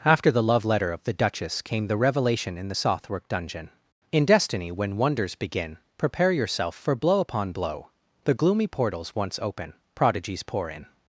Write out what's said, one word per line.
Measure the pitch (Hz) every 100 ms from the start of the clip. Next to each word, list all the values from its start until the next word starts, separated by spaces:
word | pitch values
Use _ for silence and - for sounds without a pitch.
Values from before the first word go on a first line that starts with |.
After | 156 160 160
the | 120
love | 113 117
letter | 110 107 92
of | 85
the | -
duchess | 101 107 - 85 -
came | - 110 104
the | 107
revelation | 127 139 123 117 - 87
in | 98
the |
Southwark | 95 117 95 - 95 _
dungeon. | 95 82 85 80 _ _ _ _
In | 156 147
destiny, | 208 - 101 85
when | 87 101 98
wonders | 135 127 92
begin, | - 101 95 80 80 _ -
prepare | 151 - 185
yourself | 175 110 - 85 -
for | -
blow | 127 160 196
upon | - 110 98
blow. | 90 85 76 - _ _ _
The | -
gloomy | 117 170 214 214
portals | - 117 85 85
once | 110 98 -
open, | 104 - - - _
prodigies | - 127 101 85 90
pour | - 107 85
in. | 78 - _